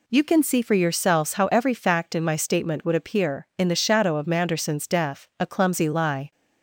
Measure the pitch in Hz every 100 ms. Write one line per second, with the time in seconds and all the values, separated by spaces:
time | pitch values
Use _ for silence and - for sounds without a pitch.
0 | _ 247 302 330 - 247 226 202 170 170
1 | 196 165 156 - 196 226 269 240 196 170
2 | - 170 160 156 - 175 165 147 165 165
3 | - 214 170 139 - - 180 170 - 220
4 | 196 151 147 165 175 160 - 147 - 175
5 | 151 139 - _ 180 - 185 180 156 160
6 | 160 139 147 _ _ _